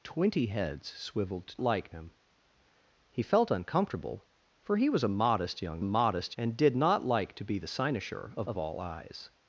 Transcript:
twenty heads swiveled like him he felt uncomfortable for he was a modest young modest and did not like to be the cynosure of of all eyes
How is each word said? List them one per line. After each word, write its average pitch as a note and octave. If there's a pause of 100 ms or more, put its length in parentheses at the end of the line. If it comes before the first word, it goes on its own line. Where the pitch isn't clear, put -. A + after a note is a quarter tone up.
twenty E3+
heads F2+
swiveled -
like A2+
him E2 (960)
he A#2+
felt A3+
uncomfortable F#2 (360)
for G#3
he B3+
was F3+
a G#2+
modest G2+
young E2+
modest G2+
and A2+
did C#3
not E3
like A2+
to G#2
be G2+
the E2
cynosure -
of G#2
of G#2
all D#2+
eyes - (200)